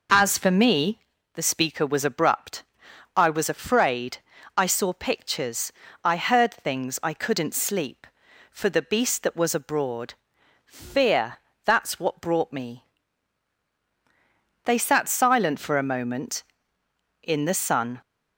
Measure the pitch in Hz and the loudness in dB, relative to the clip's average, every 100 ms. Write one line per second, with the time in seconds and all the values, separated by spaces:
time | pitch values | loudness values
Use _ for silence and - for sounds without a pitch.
0 | _ 202 196 - 190 185 247 156 165 220 | _ 4 4 2 2 4 4 4 0 -4
1 | _ _ _ - 160 - 160 - 147 143 | _ _ _ -4 -4 0 -2 0 0 0
2 | 143 123 160 - - - _ _ - - | -2 2 2 2 -6 -18 _ _ -20 -20
3 | - - 165 156 156 151 - 247 165 123 | -4 2 2 2 -4 -6 0 2 2 0
4 | 123 - _ - - - 185 - 190 180 | -8 -12 _ -20 -6 -2 0 0 -2 -4
5 | - - - - 127 117 - _ - - | -4 -4 -4 -6 -6 -6 -8 _ -20 -4
6 | 175 170 - 247 240 - 156 131 127 - | -2 -2 2 2 2 -2 -6 -4 -6 -6
7 | 160 156 - 208 151 - - 202 131 - | -6 -6 -4 -2 -2 -4 -4 -4 -4 -10
8 | - _ _ - - - 202 165 143 214 | -20 _ _ -20 -20 -4 0 0 0 -2
9 | 247 - 180 160 165 160 - 151 135 117 | 0 -2 -4 -2 -2 -2 -4 -4 -4 -6
10 | 123 - _ _ _ _ _ - - 277 | -12 -16 _ _ _ _ _ -20 -4 0
11 | 247 147 113 - _ _ - 214 - - | 2 2 0 -10 _ _ 2 2 0 -4
12 | 170 - 170 170 - 143 123 120 _ _ | -6 -4 -2 0 0 -6 -10 -14 _ _
13 | _ _ _ _ _ _ _ _ _ _ | _ _ _ _ _ _ _ _ _ _
14 | _ _ _ _ _ _ - 240 - 277 | _ _ _ _ _ _ -2 0 4 2
15 | - - 247 254 175 139 - 143 135 127 | 2 0 2 4 2 -2 0 0 0 -4
16 | 120 123 - - _ _ _ _ _ _ | -4 -6 -6 -10 _ _ _ _ _ _
17 | _ _ - 151 151 185 - 139 117 123 | _ _ -4 -2 0 -2 0 0 -2 -8
18 | _ _ _ | _ _ _